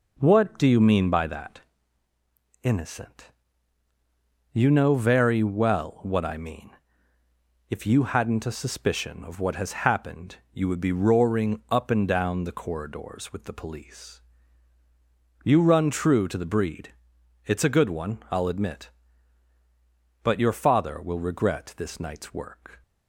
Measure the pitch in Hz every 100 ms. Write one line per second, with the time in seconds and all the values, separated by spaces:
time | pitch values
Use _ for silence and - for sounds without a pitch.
0 | _ _ 135 214 202 - 139 120 110 104
1 | 92 87 80 73 71 - _ _ _ _
2 | _ _ _ _ _ _ 123 101 76 -
3 | - - - _ _ _ _ _ _ _
4 | _ _ _ _ _ 117 131 147 139 139
5 | 113 127 120 113 107 101 113 95 78 -
6 | 98 92 80 80 80 78 - - _ _
7 | _ _ _ _ _ _ _ 110 101 131
8 | 127 127 113 113 120 - 131 - 104 -
9 | - 82 80 85 92 80 95 - 131 107
10 | - 80 90 - _ - 95 90 92 90
11 | 104 113 120 113 107 107 _ 120 - 110
12 | 95 92 90 90 87 - - 80 73 73
13 | - - - - - - 82 78 - -
14 | - - _ _ _ _ _ _ _ _
15 | _ _ _ _ - 151 170 160 156 -
16 | 160 127 92 95 85 107 92 80 - _
17 | _ _ _ _ - 104 156 156 127 80
18 | 87 113 - 92 90 90 101 - - _
19 | _ _ _ _ _ _ _ _ _ _
20 | _ _ 117 101 117 - 147 117 78 76
21 | 82 85 87 85 107 71 - - 80 -
22 | 80 76 - 82 - - - - _ _